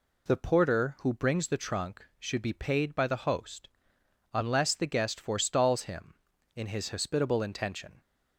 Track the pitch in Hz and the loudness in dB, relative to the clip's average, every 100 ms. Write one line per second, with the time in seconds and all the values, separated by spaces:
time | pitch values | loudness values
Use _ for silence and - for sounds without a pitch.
0 | _ _ - 127 - 165 160 113 123 - | _ _ 0 0 4 4 6 4 2 0
1 | 131 117 131 170 170 - - 104 90 - | -2 0 0 0 -2 -4 -2 -4 -4 -10
2 | - _ - 127 110 - - 139 147 147 | -20 _ -6 -4 -4 -4 -2 0 0 0
3 | 131 131 - 117 - - - _ _ _ | 0 0 0 -2 -4 -18 -20 _ _ _
4 | _ _ _ 110 113 127 151 - 156 123 | _ _ _ -2 0 2 2 0 0 0
5 | 110 - - 104 - - 127 123 - 82 | 0 -4 -4 -2 0 4 4 2 -2 -10
6 | - _ _ _ _ - 110 104 - 101 | -12 _ _ _ _ -8 -4 -4 -4 -6
7 | - 147 139 117 107 98 104 92 - - | -2 0 2 2 0 -4 -6 -6 -14 -20
8 | _ _ _ | _ _ _